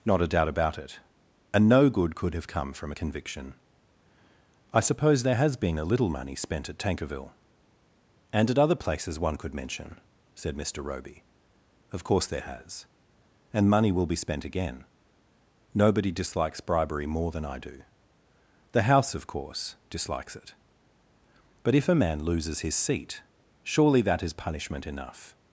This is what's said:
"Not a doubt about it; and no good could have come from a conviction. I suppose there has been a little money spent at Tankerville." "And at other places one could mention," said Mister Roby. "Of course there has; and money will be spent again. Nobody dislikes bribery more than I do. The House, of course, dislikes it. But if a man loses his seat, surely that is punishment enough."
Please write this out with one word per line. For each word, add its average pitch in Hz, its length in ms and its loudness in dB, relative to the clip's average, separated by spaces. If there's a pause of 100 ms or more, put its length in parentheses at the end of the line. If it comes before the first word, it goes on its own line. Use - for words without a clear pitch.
"Not 95 180 4
a 85 60 4
doubt 80 200 4
about 80 300 0
it; - 220 -16 (540)
and 107 140 6
no 135 220 8
good 90 260 2
could 90 180 -4
have 82 140 -8
come 69 260 -6
from 73 180 -10
a 73 100 -10
conviction. 71 560 -8 (1160)
I 113 80 6
suppose 139 420 2
there 127 120 2
has 135 220 2
been 82 220 0
a 80 120 -2
little 120 180 2
money 69 260 -6
spent - 340 -8
at 80 100 -12
Tankerville." 76 560 -6 (1000)
"And 110 180 4
at 127 80 2
other 156 180 4
places 78 420 -4
one 80 180 -2
could 71 180 -10
mention," 67 440 -10 (360)
said 76 220 -6
Mister 71 260 -8
Roby. 67 420 -10 (680)
"Of - 140 -10
course 95 220 2
there 67 200 -8
has; - 400 -16 (680)
and 101 160 4
money 104 220 6
will 90 160 2
be 82 160 -4
spent 73 220 -6
again. 71 400 -6 (920)
Nobody 101 380 4
dislikes 85 480 -4
bribery 78 460 -2
more 80 260 -2
than 78 120 -6
I 67 140 -10
do. 67 240 -16 (880)
The 113 100 4
House, 135 320 4
of 78 120 -10
course, - 480 -10 (140)
dislikes - 480 -8
it. - 180 -20 (1080)
But 120 120 2
if 143 140 2
a 175 60 4
man 82 280 2
loses 80 380 -2
his 80 140 -4
seat, - 480 -6 (420)
surely 147 380 4
that 92 200 2
is 82 100 -4
punishment - 540 -8
enough." 69 480 -12 (180)